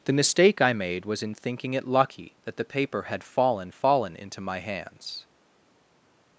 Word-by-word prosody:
The 135 Hz, -, +1 dB
mistake 175 Hz, +8 st, +6 dB
I 125 Hz, -, +6 dB
made 90 Hz, -4 st, -4 dB
was 105 Hz, -1 st, -4 dB
in 110 Hz, -1 st, -6 dB
thinking 125 Hz, +2 st, -6 dB
it 135 Hz, -, -3 dB
lucky 130 Hz, +1 st, 0 dB
that -, -, -11 dB
the -, -, -4 dB
paper 140 Hz, -1 st, -3 dB
had -, -, -7 dB
fallen 125 Hz, -8 st, 0 dB
fallen 130 Hz, -5 st, +1 dB
into 100 Hz, +3 st, -13 dB
my 95 Hz, -1 st, -6 dB
hands. 90 Hz, -, -9 dB
125 Hz, 170 wpm, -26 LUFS, 95-135 Hz, -, mistake